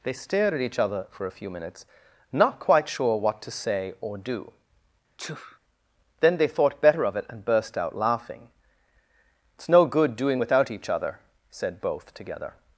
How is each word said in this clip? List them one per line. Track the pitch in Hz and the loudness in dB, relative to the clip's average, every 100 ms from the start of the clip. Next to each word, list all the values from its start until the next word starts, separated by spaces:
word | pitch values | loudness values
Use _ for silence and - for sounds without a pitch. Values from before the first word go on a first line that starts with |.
They | - | -6
stared | - - 196 208 | -8 -4 0 0
at | 151 | 0
each | 127 - | -4 0
other | 104 101 95 | -2 -2 -8
for | - 95 | -8 -10
a | |
few | - 101 | -8 -12
minutes, | 90 82 - - _ _ _ _ | -10 -10 -14 -20 _ _ _ _
not | 135 233 - | 0 0 0
quite | - 160 147 | 2 2 2
sure | - 127 110 | -4 -2 0
what | 107 - | -2 -4
to | - | -12
say | - 117 98 95 - | -8 -4 -4 -4 -8
or | 110 101 | -10 -10
do. | 110 117 - _ _ _ _ _ _ - - 156 - - _ _ _ _ _ _ | -8 -10 -10 _ _ _ _ _ _ -16 -14 -14 -16 -20 _ _ _ _ _ _
Then | 160 175 | 2 4
they | 151 | 0
thought | - 143 - | 4 2 6
better | 151 160 | 4 4
of | 107 | -2
it | 101 - | -2 -8
and | 113 | -10
burst | 107 113 107 - | 0 0 0 -6
out | 85 | -4
laughing. | - 110 120 - - 120 _ _ _ _ _ _ _ _ _ _ | -2 0 0 -4 -16 -18 _ _ _ _ _ _ _ _ _ _
"It's | _ - | _ 6
no | 175 | 6
good | 156 147 147 | 8 4 2
doing | 110 135 127 | 0 0 0
without | 113 135 123 | 2 2 2
each | 104 - | -4 -4
other," | 85 82 - _ _ _ | -4 -4 -8 _ _ _
said | - 98 87 | -8 -8 -4
both | 95 78 - | -6 -6 -10
together. | - 95 78 71 - _ | -18 -14 -10 -12 -14 _